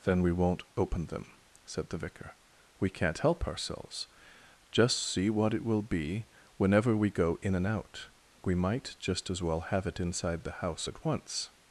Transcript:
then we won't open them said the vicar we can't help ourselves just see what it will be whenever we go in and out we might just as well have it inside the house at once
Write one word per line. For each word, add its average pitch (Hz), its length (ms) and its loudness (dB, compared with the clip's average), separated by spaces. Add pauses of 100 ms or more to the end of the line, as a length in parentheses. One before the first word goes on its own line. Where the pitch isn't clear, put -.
then 90 200 4
we 87 100 4
won't 90 320 2 (140)
open 87 300 0
them - 260 -8 (320)
said - 240 -8
the 90 80 -6
vicar - 400 -10 (420)
we 98 100 2
can't 82 300 -2
help 160 300 2
ourselves - 580 -8 (640)
just - 340 4
see 95 240 0
what 110 240 2
it 113 120 -2
will 110 180 2
be 92 440 -2 (280)
whenever 107 400 4
we 104 160 2
go 85 300 2
in 98 120 0
and 92 140 0
out - 420 -6 (360)
we 92 100 2
might 92 460 0
just - 280 -2
as 90 140 -2
well 80 160 0
have 92 280 -2
it 82 120 -6
inside 87 460 -2
the - 180 -8
house 82 260 -6
at - 160 -12
once - 460 -4 (220)